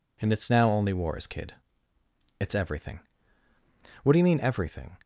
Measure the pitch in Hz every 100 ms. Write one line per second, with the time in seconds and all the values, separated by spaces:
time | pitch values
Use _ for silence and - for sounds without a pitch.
0 | _ _ 107 107 - 120 117 104 101 92
1 | 82 - - - - - _ _ _ _
2 | _ _ _ _ 98 104 92 76 - -
3 | _ _ _ _ _ _ _ _ - -
4 | 131 156 180 160 127 123 78 - 65 -